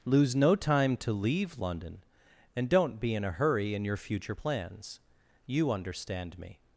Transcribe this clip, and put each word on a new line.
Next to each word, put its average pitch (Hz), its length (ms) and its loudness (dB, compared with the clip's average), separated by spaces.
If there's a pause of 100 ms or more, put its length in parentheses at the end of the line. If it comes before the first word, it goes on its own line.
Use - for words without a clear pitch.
Lose 135 300 4
no 143 200 6
time 139 420 2
to - 160 -2
leave 135 460 -2
London; 87 400 -6 (560)
and 123 120 -2
don't 135 320 2
be 117 140 0
in 104 100 -2
a 98 80 -2
hurry 104 440 0
in 101 100 -2
your 101 120 0
future 101 380 -4
plans. 101 680 -6 (460)
You 139 240 0
understand 90 680 -6
me. 85 220 -14 (160)